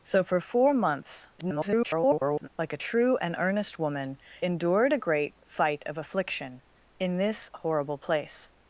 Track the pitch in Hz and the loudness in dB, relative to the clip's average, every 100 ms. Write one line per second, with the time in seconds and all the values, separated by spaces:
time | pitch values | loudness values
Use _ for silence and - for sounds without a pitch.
0 | - 190 180 180 - 240 269 277 185 139 | 2 0 2 -2 0 4 4 4 2 0
1 | - - - - 175 151 185 220 240 160 | -2 -4 -6 -6 -4 -2 0 0 2 2
2 | 262 294 143 147 - - 160 147 - 233 | 2 2 2 -2 -4 -8 -6 -4 -2 2
3 | 247 262 175 - 185 208 208 - 156 143 | 2 2 -2 0 0 0 -2 -2 -2 -2
4 | 135 135 - - 180 175 170 190 262 269 | -6 -10 -16 -6 -2 0 2 4 4 2
5 | 175 151 147 _ - - 156 147 - 151 | 2 0 0 _ -10 0 0 0 -6 -8
6 | 151 190 185 - 135 127 _ _ _ - | -4 -4 -2 -6 -8 -14 _ _ _ -4
7 | 185 180 202 214 - - 165 156 143 143 | -2 2 2 2 -2 -2 0 0 0 -6
8 | - 156 - - - _ | 0 0 0 -8 -10 _